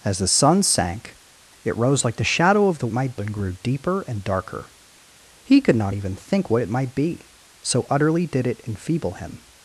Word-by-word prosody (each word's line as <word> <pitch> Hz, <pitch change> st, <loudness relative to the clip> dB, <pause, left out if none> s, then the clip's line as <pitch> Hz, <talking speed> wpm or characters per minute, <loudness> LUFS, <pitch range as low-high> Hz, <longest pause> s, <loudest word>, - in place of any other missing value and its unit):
As 100 Hz, -3 st, -2 dB
the 95 Hz, -, -2 dB
sun 140 Hz, -, +6 dB
sank, 90 Hz, -, +1 dB, 0.5 s
it -, -, -3 dB
rose 130 Hz, +3 st, +2 dB
like 125 Hz, -3 st, -2 dB
the -, -, -4 dB
shadow 195 Hz, -, +4 dB
of 180 Hz, -6 st, -1 dB
the 125 Hz, -, -3 dB
might 125 Hz, +2 st, -3 dB
and 105 Hz, +1 st, -6 dB
grew 100 Hz, -3 st, -6 dB
deeper 145 Hz, +10 st, -2 dB
and 115 Hz, -, -9 dB
darker. 95 Hz, -2 st, -6 dB, 0.7 s
He 275 Hz, +2 st, +6 dB
could 260 Hz, -, +3 dB
not 100 Hz, -3 st, -2 dB
even 100 Hz, -1 st, -7 dB
think 185 Hz, -, -3 dB
what 115 Hz, +2 st, +2 dB
it -, -, -4 dB
might 125 Hz, +2 st, -3 dB
be, 155 Hz, +4 st, -3 dB, 0.3 s
so -, -, 0 dB
utterly 155 Hz, +6 st, +2 dB
did 130 Hz, -5 st, -2 dB
it 120 Hz, -, -4 dB
enfeeble 115 Hz, -, -5 dB
him. -, -, -15 dB
125 Hz, 200 wpm, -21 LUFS, 100-160 Hz, 0.7 s, sun